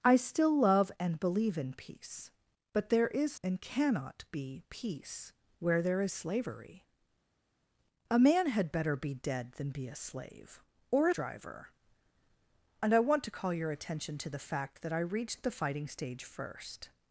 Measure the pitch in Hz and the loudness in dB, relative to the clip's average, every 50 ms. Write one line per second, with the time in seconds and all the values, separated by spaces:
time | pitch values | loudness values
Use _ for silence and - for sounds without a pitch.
0 | - 247 254 247 - - - - 311 320 302 285 247 196 190 196 202 190 - _ | 8 8 6 6 6 0 0 2 4 4 6 6 6 8 8 6 6 2 0 _
1 | 180 175 165 151 190 180 180 208 226 220 165 160 135 131 131 - - - - - | -2 -2 0 0 0 0 2 2 0 0 0 -2 -4 -4 -6 -10 -14 -16 -16 -16
2 | - - - - - - _ _ _ _ _ _ _ _ _ 214 208 - 233 226 | -16 -14 -14 -14 -16 -18 _ _ _ _ _ _ _ _ _ -2 2 4 4 4
3 | 233 - - 277 294 294 - - - 185 185 - - - - 247 294 285 233 147 | 4 2 2 0 0 0 -2 -4 -4 -2 -2 -2 -6 -4 0 2 2 2 2 0
4 | 131 131 - - - _ - 147 139 131 135 165 - _ - - - 220 160 135 | -2 -8 -14 -16 -16 _ -8 -8 -6 -6 -10 -12 -14 _ -14 -8 -6 -6 -6 -6
5 | - - - - - - _ _ _ _ _ _ 165 170 170 170 170 180 180 190 | -8 -12 -14 -14 -14 -16 _ _ _ _ _ _ 2 2 2 4 4 2 2 2
6 | 202 190 - - - 160 190 240 240 - 110 110 110 - - 185 _ _ _ _ | 0 -2 -4 -6 -6 -2 -2 -2 -2 -4 -8 -10 -14 -18 -20 -20 _ _ _ _
7 | _ _ _ _ _ _ _ _ _ _ _ _ _ _ _ _ _ _ _ _ | _ _ _ _ _ _ _ _ _ _ _ _ _ _ _ _ _ _ _ _
8 | _ _ 233 240 247 277 330 359 370 302 220 214 185 151 - 165 151 156 147 135 | _ _ 6 8 8 8 8 6 2 2 0 0 -2 0 -2 -2 0 0 -2 -2
9 | - 143 139 127 - 147 131 127 120 123 - - 139 143 135 147 127 120 - - | -4 -6 -6 -6 -4 -4 -4 -4 -6 -8 -8 -6 -6 -6 -6 -6 -8 -8 -10 -12
10 | - - - 131 - - - - - - - - _ _ _ _ _ _ - 277 | -12 -10 -10 -10 -12 -12 -16 -18 -20 -20 -20 -20 _ _ _ _ _ _ 2 4
11 | 311 349 - - 135 123 113 104 - - - - - - _ _ _ _ _ _ | 4 4 2 0 -4 -6 -6 -10 -12 -12 -14 -14 -16 -18 _ _ _ _ _ _
12 | _ _ _ _ _ _ _ _ _ _ _ _ _ _ _ _ - 214 226 226 | _ _ _ _ _ _ _ _ _ _ _ _ _ _ _ _ 2 4 4 4
13 | 233 262 294 294 - 208 - - - 185 175 165 160 156 151 - - - 160 156 | 6 4 2 2 0 -6 -10 -4 -2 -2 -2 -2 -2 -4 -4 -6 -6 -6 -6 -6
14 | - - 151 147 - 160 135 139 - - 165 139 139 - _ - - 160 160 165 | -6 -8 -8 -8 -8 -8 -8 -8 -8 -6 -4 -4 -4 -6 _ -10 -6 -4 -2 -2
15 | 170 170 196 220 240 233 - - - 254 - - 160 143 143 147 151 147 - - | -2 0 -2 -4 -4 -4 -8 -4 -4 -6 -4 -2 -4 -2 -2 -4 -6 -8 -8 -8
16 | - 127 127 131 - - - - 135 - - - - - - - - - _ _ | -8 -8 -8 -10 -12 -14 -10 -10 -10 -10 -10 -14 -14 -16 -14 -14 -16 -20 _ _
17 | _ _ | _ _